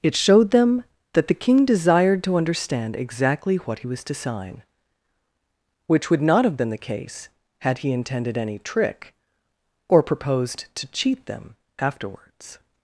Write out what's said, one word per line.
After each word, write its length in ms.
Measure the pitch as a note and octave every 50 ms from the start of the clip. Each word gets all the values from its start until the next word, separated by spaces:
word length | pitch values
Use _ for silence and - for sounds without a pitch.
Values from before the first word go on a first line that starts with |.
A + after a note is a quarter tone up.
| -
It 120 | D#3 -
showed 360 | - - - G3+ A3 A3+ G3
them 320 | - A#3+ A#3+ A#3+ B3 B3 - _ _ _ _ _ -
that 140 | E3 D3+
the 60 | - F3+
king 320 | - - B3 B3+ C4+ C#4
desired 580 | B3+ A#3 F#3 D#3+ F3 E3+ F3 F3+ F#3+ G3 F#3 F3+
to 140 | F#3+ F3+
understand 580 | E3+ E3 D#3+ E3 - - - C#3+ A#2+ A2+ A2+ A2+
exactly 600 | - B2+ A#2+ A#2 A2 C3+ C3 C#3+ - - G3 F#3+
what 220 | F3+ - - A2 -
he 80 | -
was 180 | B2 B2+ - -
to 80 | - C#3+
sign, 500 | - - C3 A#2 G2+ F#2+ F#2 - - - _ _ _ _ _ _ _ _ _ _ _ _ _ _ _ _ _ _ _ _ _ _ _ _
which 220 | - E3 D3+ - -
would 120 | F3 D3
not 220 | D3 D#3+ E3 A3 C4
have 120 | A3 D3
been 140 | B2 B2 A2+
the 80 | A2
case 500 | G#2+ - - G#2+ G#2 - - - - - - _ _ _ _ _ _
had 180 | - C3 C3 -
he 120 | - C#3
intended 460 | B2+ B2 A#2+ - C3 B2 A#2+ B2 A2
any 200 | A#2+ A2+ G#2+ G#2
trick 560 | G2+ _ - - A3 G#3 - - _ - - _ _ _ _ _ _ _ _ _ _ _ _ _ _ _
or 140 | - F3+ E3
proposed 640 | D3 - D3+ - - C#3+ C3+ B2+ B2 B2 - - - _ _
to 120 | - -
cheat 380 | - - - - C4 C4 C4 _
them 300 | - - - - - A2+ _ _ _ _ -
afterwards. 800 | C3+ C#3 - - - G2 F#2+ - _ _ _ _ - - - _ _ _ _ _